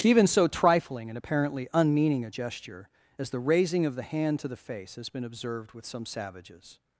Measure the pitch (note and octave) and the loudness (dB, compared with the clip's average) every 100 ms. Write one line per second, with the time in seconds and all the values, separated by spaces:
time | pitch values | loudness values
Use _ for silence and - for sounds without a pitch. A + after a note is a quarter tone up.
0 | A3 A#3 G3 - E3+ - F3 E3+ - B2+ | 6 6 6 4 2 4 4 4 0 -10
1 | A2+ A2+ - D3+ C#3+ C#3 B2+ E3 D#3+ D3 | -8 -10 -2 0 0 -4 -2 2 4 4
2 | D3+ C3+ A2+ A#2 A#2+ - - F#2 G#2 _ | 4 0 -4 -6 -8 -8 -14 -16 -18 _
3 | _ - C3+ B2+ B2+ E3+ F3+ F3+ D#3 B2+ | _ -10 -6 -4 2 2 2 0 0 -4
4 | B2 D#3 D#3 D3+ C#3 A#2+ - A2 F#2+ - | -6 -2 -2 -2 -6 -10 -10 -12 -12 -14
5 | A#2 C3+ A#2+ A#2 B2 A#2 A2 A#2 - A#2+ | -12 -10 -10 -8 -8 -8 -10 -16 -14 -12
6 | A2 - G2+ F#2 F2+ E2+ - - _ | -10 -8 -10 -12 -20 -20 -20 -20 _